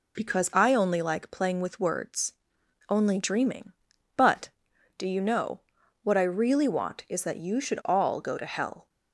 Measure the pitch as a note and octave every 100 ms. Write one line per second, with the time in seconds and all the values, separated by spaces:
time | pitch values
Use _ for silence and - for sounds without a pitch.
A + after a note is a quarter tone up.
0 | _ - G#3+ F#3 F3+ F#3 A3+ B3+ F#3 F3
1 | E3 D#3+ - - F#3 F3+ F3+ - F3+ C2
2 | - - - _ _ _ _ _ - G#3
3 | G#3 F#3 - G3+ B3+ - - _ _ _
4 | _ - B3+ - - _ _ _ _ -
5 | F#3+ F#3+ G3 A#3 - - _ _ _ _
6 | G#3 F#3+ F3+ F3+ A#3+ C#4 C#4+ D#3 F2+ -
7 | - F3+ E3+ - E3+ A#3+ C#4+ - - F#3+
8 | D#3+ D3+ - C#3 - - C#3+ - _ _
9 | _